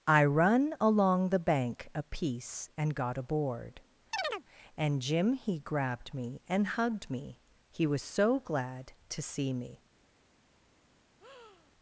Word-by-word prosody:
I 150 -1 +9
run 195 - +5
along 190 -4 +5
the 190 0 +3
bank 140 -9 0
a 150 - -3
piece 140 -4 -6
and 150 -1 -1
got 125 -1 -2
aboard, 135 -2 -4 1.0
and 145 -3 +1
Jim 170 - +2
he 210 - -3
grabbed 140 -4 -3
me 125 -1 -7
and 195 +3 +2
hugged 230 +1 -1
me, 125 -2 -8 0.3
he 165 - +1
was 145 -3 0
so 235 +7 +3
glad 130 - -5 0.2
to 155 - -4
see 135 -2 -3
me. 125 -1 -8
150 Hz, 125 wpm, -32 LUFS, 130-190 Hz, 1.0 s, I